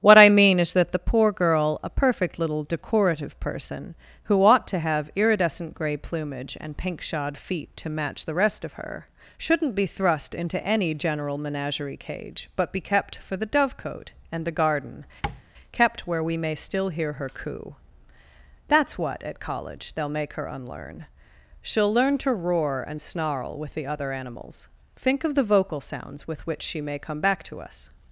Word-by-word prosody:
What 215 +1 +12
I 210 -1 +14
mean 200 -3 +8
is 170 -2 +4
that 180 -1 +3
the 180 - +2
poor 220 +4 +4
girl 160 -5 +2
a - - -5
perfect 240 -11 +1
little 155 -2 -1
DECORATIVE 170 0 0
person, - - -6 0.3
who 200 -2 +3
ought 230 +5 +8
to 185 - -1
have 155 -2 -1
iridescent 185 -6 +2
gray 155 -2 -2
plumage 145 -4 -6
and 155 -1 -10
pink 180 -1 -5
shod 145 -2 -4
feet 175 -6 -7
to 160 - -5
match 155 -2 -3
the 160 - -5
rest 205 +5 +2
of - - -10
her - - -10 0.3
shouldn't 325 -5 +1
be 200 -1 +1
thrust 160 -7 0
into 170 +2 -4
any 200 -5 +1
general 150 -2 -2
menagerie 145 -1 -4
cage, - - -9
but - - 0
be 190 - -3
kept 200 +2 0
for 190 - -7
the 220 - -3
dovecote 275 +3 -1 0.2
and 165 0 -5
the 170 - -2
garden, 155 -2 -1 0.7
kept 235 -6 +3
where 165 -2 -1
we 165 +1 -2
may 160 -1 -2
still 190 +5 -2
hear 160 -4 -3
her 135 -1 -6
coo. 135 - -10 0.9
That's 300 -1 +4
what, - - -4
at - - -9
college, - - -7
they'll 155 -2 -3
make 150 0 -4
her 150 - -6
unlearn; 130 -1 -11 0.6
she'll 210 -1 +2
learn 265 +4 +4
to 270 0 +1
roar 165 - -1
and 150 0 -7
snarl 150 -5 -4
with 150 -1 -9
the 155 - -5
other 140 -1 -4
animals. 130 -3 -7 0.3
Think 265 +3 +1
of 310 -3 -1
the 275 - +4
vocal 195 - +2
sounds 145 +2 -9
with 160 -1 -8
which 160 -2 -4
she 155 - -3
may 145 0 -5
come 150 +1 -8
back 195 0 +2
to - - -11
us!" - - -13
165 Hz, 185 wpm, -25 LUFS, 150-200 Hz, 0.9 s, I